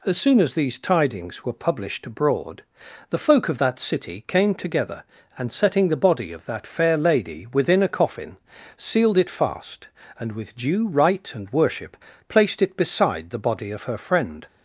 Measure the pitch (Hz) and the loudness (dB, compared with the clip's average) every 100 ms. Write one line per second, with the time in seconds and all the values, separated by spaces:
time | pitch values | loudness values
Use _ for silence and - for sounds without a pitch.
0 | - 180 277 254 151 - 139 - - 180 | -2 0 4 4 4 0 -2 -4 0 2
1 | 143 107 87 - 127 - - 131 98 - | 2 -2 -10 -8 -8 -2 -2 -2 -8 -8
2 | 120 107 147 107 - - _ _ - - | -12 -2 0 0 -6 -16 _ _ -20 -20
3 | - 170 - 294 175 131 131 127 - 160 | -8 -4 4 4 4 0 0 0 -6 -4
4 | - 90 - 185 208 190 180 156 113 - | -6 -12 -2 2 2 0 -2 -2 -4 -8
5 | - _ _ - 123 - 202 196 185 147 | -16 _ _ -8 -6 0 2 4 2 4
6 | 185 123 87 82 - 110 - - 165 160 | 2 2 -4 -10 -8 -8 -8 0 2 4
7 | 165 143 90 78 110 139 135 185 190 - | 2 2 0 -12 -4 -2 2 2 2 2
8 | 160 - 76 92 _ - - - - 226 | 0 0 -14 -16 _ -20 -20 -14 -2 2
9 | 226 185 170 - 120 - - - - _ | 4 4 0 0 -2 -2 -14 -20 -20 _
10 | - - 113 107 107 120 123 196 220 143 | -20 -10 -8 -8 -10 -6 -2 0 0 4
11 | 160 190 - 113 98 147 143 - 78 - | 4 2 -6 -12 -4 2 2 0 -12 -18
12 | - - _ 220 214 - 190 - 170 - | -20 -20 _ 2 2 2 -2 0 -4 2
13 | 175 82 82 117 117 110 101 104 - 110 | 0 0 -8 -4 -2 -2 -6 -8 -6 -8
14 | - 180 101 78 - _ | 0 0 0 -8 -18 _